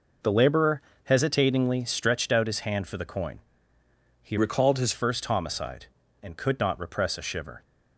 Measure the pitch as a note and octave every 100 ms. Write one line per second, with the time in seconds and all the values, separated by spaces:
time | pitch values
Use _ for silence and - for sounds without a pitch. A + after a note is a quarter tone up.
0 | _ _ A2+ G#2 C3+ D#3+ D#3 D3+ _ _
1 | - C3 D3+ - C3+ C3 B2+ B2+ B2 -
2 | A2+ A#2+ - A#2 A2+ G#2 G#2+ G2+ F#2+ F#2
3 | F2 G2 E2 - _ _ _ _ _ _
4 | _ _ - G#2 A2 - C3 C3+ B2 -
5 | A#2+ A#2 - G#2 D#2+ - B1+ B1+ - _
6 | _ _ G2 E2+ C3+ C3 G2+ D2+ F2 -
7 | F#2 - - F2+ D2 A#1 _ _ _